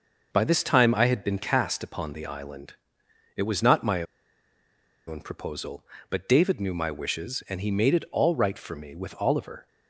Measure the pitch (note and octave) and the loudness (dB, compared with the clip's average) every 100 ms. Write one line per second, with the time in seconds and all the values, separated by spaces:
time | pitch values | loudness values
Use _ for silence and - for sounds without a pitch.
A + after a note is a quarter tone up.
0 | _ _ _ G2 A#2 E3 - C3+ A#2+ G#2+ | _ _ _ 2 4 0 4 6 6 6
1 | B2 A#2+ G2+ G2 - C3 G2+ - - - | 2 2 -2 -4 0 0 0 -6 -8 -6
2 | D#2 D2 D2+ C#2+ C#2+ C#2 C#2 - _ _ | -6 -6 -8 -10 -10 -12 -16 -20 _ _
3 | _ _ _ - G2+ G2 A#2 B2+ A#2 F2+ | _ _ _ -6 -2 2 4 4 2 -2
4 | E2+ _ _ _ _ _ _ _ _ _ | -4 _ _ _ _ _ _ _ _ _
5 | - D#2 - D#2 E2 D2+ - C#2+ _ - | -12 -12 -10 -8 -8 -8 -8 -12 _ -20
6 | - F#2+ - C3+ F3+ C3+ G2 F2 D#2+ D2 | -6 -6 4 4 4 0 -2 -2 -2 -4
7 | C#2+ - G2 C3 - F#2 G#2 G2+ A#2 E3 | -6 -6 -6 -10 -8 -4 -2 2 4 2
8 | - G2+ D3 D3 G2+ G2 - D2 D2 D2+ | 0 0 2 2 0 -2 -10 -10 -10 -10
9 | F#2 - G#2+ D3 - C2+ _ _ | -10 -2 0 0 -4 -16 _ _